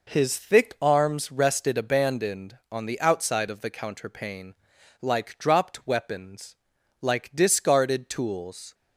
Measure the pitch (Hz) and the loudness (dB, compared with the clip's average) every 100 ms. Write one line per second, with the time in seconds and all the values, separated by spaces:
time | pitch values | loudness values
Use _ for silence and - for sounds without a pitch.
0 | - 156 131 - - 214 247 - 147 147 | -2 0 0 -2 4 4 4 -2 4 4
1 | 151 147 - 135 139 - 143 120 110 139 | 2 -2 -6 0 0 2 -2 -2 0 2
2 | 135 127 107 95 95 - _ 113 110 120 | 2 0 -4 -6 -12 -18 _ -10 -8 0
3 | 160 165 - 113 107 104 117 - 110 104 | 0 0 0 -2 -2 -6 -8 -8 -10 -10
4 | 104 - 107 95 92 - _ _ _ _ | -14 -10 -10 -10 -14 -20 _ _ _ _
5 | 127 117 - - 151 165 185 - - 120 | -2 -2 -4 -6 2 2 2 -10 -2 -2
6 | - 98 95 98 - _ _ _ _ _ | -2 -12 -12 -18 -20 _ _ _ _ _
7 | 127 120 - 139 190 - - 139 131 131 | -2 -2 -4 0 2 2 4 4 4 -2
8 | 127 - 117 95 87 - - _ _ | -4 -6 -4 -4 -8 -14 -20 _ _